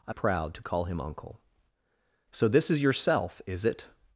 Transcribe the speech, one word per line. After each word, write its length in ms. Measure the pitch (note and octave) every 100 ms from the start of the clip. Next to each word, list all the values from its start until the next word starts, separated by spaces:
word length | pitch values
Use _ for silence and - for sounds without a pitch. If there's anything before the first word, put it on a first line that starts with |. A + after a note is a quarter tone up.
| -
I 80 |
proud 480 | A2 A2 F2+ D#2
to 80 | -
call 220 | - F2
him 160 | F2 E2+
uncle. 400 | C#2+ D2 - A2 _ _ _ _ _ _ _ _ _
"So 180 | - A2+
this 220 | C3 D#3+
is 120 | D3+
yourself, 580 | C#3 C3 - D3 F2+ - -
is 180 | F#2
it!" 220 | - - - _ _